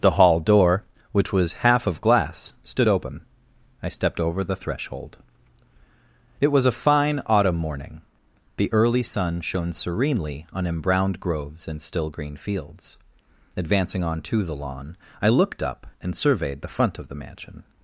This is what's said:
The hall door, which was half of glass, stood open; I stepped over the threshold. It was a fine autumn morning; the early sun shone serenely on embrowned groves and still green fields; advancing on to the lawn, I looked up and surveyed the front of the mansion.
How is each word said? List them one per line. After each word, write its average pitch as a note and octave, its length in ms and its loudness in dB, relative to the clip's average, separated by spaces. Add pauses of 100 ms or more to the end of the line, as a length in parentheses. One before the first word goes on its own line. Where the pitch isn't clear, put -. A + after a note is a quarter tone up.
The F#2 160 4
hall F2+ 220 6
door, F#2+ 440 4 (280)
which G2+ 200 0
was F2+ 300 0
half A#2+ 240 4
of E2+ 160 -2
glass, - 520 0 (100)
stood A#2 260 0
open; F#2 380 -2 (560)
I F2 80 -4
stepped - 280 -2
over E2+ 260 -2
the F#2+ 120 -2
threshold. - 600 -10 (1200)
It D3 80 4
was C#3 160 4
a B2+ 160 2
fine D3 460 2
autumn G2+ 320 4
morning; D#2 420 -6 (560)
the G#2 160 0
early A#2+ 300 4
sun F2 400 -2
shone E2+ 320 -2
serenely F2 800 -2
on F2+ 120 -2
embrowned F#2 540 0
groves D2+ 480 -4
and D2+ 140 -6
still D#2 260 -2
green D2 300 -8
fields; E2+ 580 -8 (600)
advancing F#2 440 0
on D#2+ 200 -2
to A2 200 0
the E2 140 -4
lawn, C#2 400 -8 (240)
I G2+ 80 2
looked C3+ 340 2
up C2+ 240 -6 (160)
and F2+ 140 -4
surveyed D#2+ 460 0
the - 120 -12
front A#2 240 0
of - 100 -10
the C#2+ 120 -8
mansion. - 440 -16 (200)